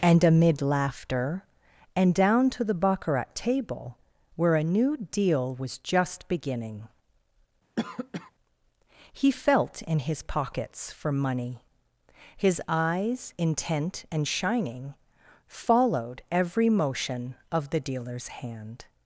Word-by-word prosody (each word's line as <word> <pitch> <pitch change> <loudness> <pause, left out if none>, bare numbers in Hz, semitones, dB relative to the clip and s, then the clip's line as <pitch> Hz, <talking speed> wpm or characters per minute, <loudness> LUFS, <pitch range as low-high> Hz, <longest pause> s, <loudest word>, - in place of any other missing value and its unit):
And 170 0 +7
amid 165 -3 +7
laughter 140 +3 -1 0.5
and 180 -1 +5
down 225 +7 +5
to 245 - -3
the 220 -1 0
baccarat 175 -8 0
table, 230 - -3 0.4
where 165 0 +4
a 155 - +2
new 230 - +2
deal 155 -11 +1
was 130 +1 -6
just 180 +7 0
beginning. 115 - -5 2.2
He 275 - +3
felt 270 +1 +2
in 160 -1 0
his 145 -3 -4
pockets - - -5
for 150 - -4
money; 125 -3 -3 0.7
his 190 -3 +3
eyes, 175 +10 -1
intent 160 0 -2
and 155 -2 -1
shining, 140 - -2 0.5
followed 230 - +1
every 185 +6 +2
motion 130 - -1 0.2
of 160 -4 -1
the 160 0 -1
dealer's 125 -2 -6
hand. 115 0 -12
160 Hz, 110 wpm, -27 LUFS, 130-190 Hz, 2.2 s, And